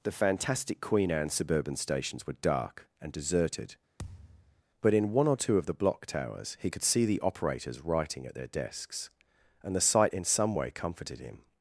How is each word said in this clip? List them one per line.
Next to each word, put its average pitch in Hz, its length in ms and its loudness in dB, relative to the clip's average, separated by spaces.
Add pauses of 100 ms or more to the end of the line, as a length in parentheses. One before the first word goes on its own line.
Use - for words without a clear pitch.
The - 80 -2
fantastic 104 680 0
Queen 98 300 2
Anne 78 180 0
suburban 76 460 0
stations - 500 -4
were 69 80 -6
dark 67 560 -2 (100)
and 78 140 -10
deserted, 82 640 0 (1080)
but 107 120 6
in 104 180 4
one 139 160 4
or 139 100 2
two - 180 2
of 85 120 2
the 85 60 -4
block - 340 0
towers 55 520 -6
he 92 120 -2
could - 100 -8
see 120 240 4
the 104 140 2
operators 65 600 -2
writing 78 460 -2
at 64 100 -12
their 64 140 -10
desks, - 600 -8 (520)
and 95 140 -4
the 92 60 2
sight 107 320 6
in 92 140 -4
some 107 320 2
way 67 180 -2
comforted 78 480 -8
him. 64 240 -16 (160)